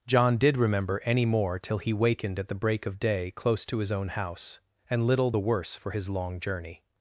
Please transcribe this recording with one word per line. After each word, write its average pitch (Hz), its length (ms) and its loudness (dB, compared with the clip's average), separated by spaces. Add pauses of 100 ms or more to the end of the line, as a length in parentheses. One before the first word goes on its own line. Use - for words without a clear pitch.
John 123 300 6
did 135 200 4
remember 101 480 2
any 120 200 2
more 101 340 2
till 107 180 -2
he 113 160 -2
wakened 107 460 0
at 98 80 -6
the 101 80 -4
break 110 300 -2
of 98 140 -6
day 95 320 0
close - 360 -2
to 123 100 -4
his 104 140 -2
own 98 180 -2
house, 92 500 -6 (300)
and 117 180 0
little 127 240 2
the 113 100 0
worse 101 360 -2
for - 160 -8
his 98 200 -4
long 90 300 -4
journey. 85 440 -8 (180)